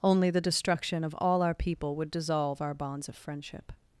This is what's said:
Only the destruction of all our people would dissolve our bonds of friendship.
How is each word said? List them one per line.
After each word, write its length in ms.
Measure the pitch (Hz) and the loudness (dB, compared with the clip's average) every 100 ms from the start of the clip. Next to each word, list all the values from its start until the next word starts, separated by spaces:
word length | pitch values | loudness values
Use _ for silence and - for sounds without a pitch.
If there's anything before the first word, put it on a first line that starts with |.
Only 280 | 190 190 185 | 6 6 6
the 100 | 175 | 2
destruction 640 | 175 - - 170 - 170 | 0 0 0 0 0 -2
of 100 | 160 151 | -4 0
all 240 | 180 180 | 2 4
our 100 | 175 | 2
people 420 | 165 175 165 147 | 0 -2 -2 -4
would 140 | 147 151 | -4 -4
dissolve 500 | 170 160 156 143 139 | -4 0 0 0 -2
our 140 | 147 | -6
bonds 340 | 143 143 143 - | -6 -6 -6 -10
of 80 | |
friendship. 560 | - - 147 - - - - _ _ | -12 -10 -10 -10 -14 -14 -18 _ _